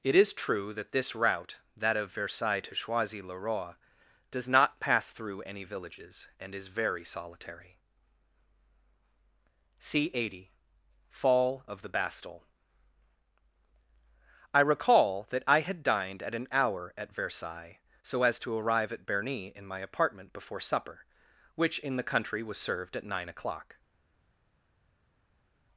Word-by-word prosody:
It 135 - +2
is 200 +1 +8
true 100 +1 -2
that 105 -1 -8
this 130 -1 +1
route, - - +1 0.2
that 110 0 +3
of 105 -3 -2
Versailles - - 0
to - - -12
Choisy 110 -3 -1
le 90 0 -10
Roi, 95 -3 -4 0.6
does 125 -1 -4
not 130 +1 +6
pass - - +3
through 100 -3 -8
any 100 0 -10
villages 95 - -11
and 95 +1 -11
is 95 -1 -9
very 95 -4 -1
solitary. 85 +1 -10 2.0
C 150 +1 +1
eighty 95 -6 -3 0.6
FALL 130 0 +3
OF 100 -1 -10
THE - - -10
BASTILLE - - -4 2.1
I 145 - +9
recall 145 - +5
that 130 0 -2
I 145 +2 +9
had 175 -1 -6
dined 95 -5 +1
at 115 - -5
an 120 +3 -5
hour 130 -9 +1
at - - -9
Versailles 85 0 -5 0.2
so 125 -1 -1
as 120 -1 +5
to 115 -2 -3
arrive 110 0 +1
at - - -9
Berny 100 -1 -2
in 100 -1 -15
my 95 0 -8
apartment 95 - -2
before - - -10
supper, - - -3 0.5
which 165 0 +2
in 135 -3 -4
the 125 - -1
country' 110 0 0
was 105 -2 -5
served - - -2
at - - -5
nine - - -4
o'clock. - - -8
110 Hz, 140 wpm, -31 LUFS, 95-130 Hz, 2.1 s, I